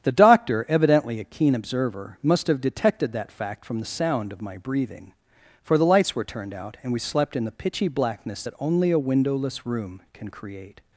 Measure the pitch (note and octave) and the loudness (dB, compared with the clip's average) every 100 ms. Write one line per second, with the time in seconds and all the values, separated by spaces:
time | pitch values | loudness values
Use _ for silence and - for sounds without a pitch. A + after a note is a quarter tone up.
0 | - B2 G#3 A3+ - A2 A2+ D#3 D#3 D3+ | 0 8 8 8 4 -4 0 2 4 4
1 | A#2+ A2+ G2 - D3+ B2 G#2 B2+ B2+ G2 | 2 -8 -10 0 2 2 -2 -4 -4 -6
2 | G2 - D3 F3 - C#3 C3 - G#3+ - | -14 -4 0 0 0 -2 -2 0 0 0
3 | C3 A2 G2+ - G2+ G#2+ - A2+ G#2+ - | -4 -4 -8 -8 -8 -8 -8 -8 -6 -4
4 | E3 C3 G2+ F#2+ G#2 F#2 B2+ C3+ A#2+ F#2 | -2 -2 -6 -10 -12 -10 -6 -4 -4 -8
5 | F2+ _ _ _ _ _ - D#3 E3 F#3+ | -20 _ _ _ _ _ 0 2 6 4
6 | F#3 B2+ G#2 A#2 G2 G2 G2+ - B2+ A#2+ | 4 -4 -8 -8 -10 -10 -12 -10 -4 -4
7 | - D3 D3 C3 A2 - F#3+ - F#3+ C3+ | -2 -2 0 -2 -6 -6 -8 -4 -2 0
8 | A#2+ G#2+ A2 G2+ A#2+ - C#3+ F3 F3+ E3 | -2 -4 -10 -10 -10 -8 -2 0 2 0
9 | C3 C3+ C3+ C#3 C3+ - B2 A#2+ G2 F#2 | 2 0 0 -2 -6 -8 -6 -6 -6 -12
10 | _ - G#2 - G2+ G2 F#2+ G#2 _ | _ -16 -14 -12 -14 -14 -16 -20 _